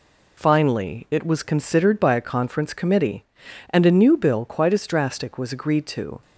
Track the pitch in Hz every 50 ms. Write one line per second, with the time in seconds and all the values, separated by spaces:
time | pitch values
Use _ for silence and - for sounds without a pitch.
0 | _ _ _ _ _ _ _ _ - 156 151 156 156 139 120 110 95 85 - 117
1 | - _ 151 156 - 160 160 147 - - 160 147 - - - 165 170 202 220 214
2 | 180 147 123 120 - - - 123 123 123 - 151 151 147 - - - 175 190 202
3 | 156 110 98 - _ _ _ _ - - - - - - - 180 175 175 175 185
4 | 214 269 330 302 - 151 117 107 120 - - - 156 175 202 202 - - - 160
5 | 143 135 - - - 117 - - 127 120 135 123 - 151 151 151 147 - - 120
6 | 92 71 - - _ _ _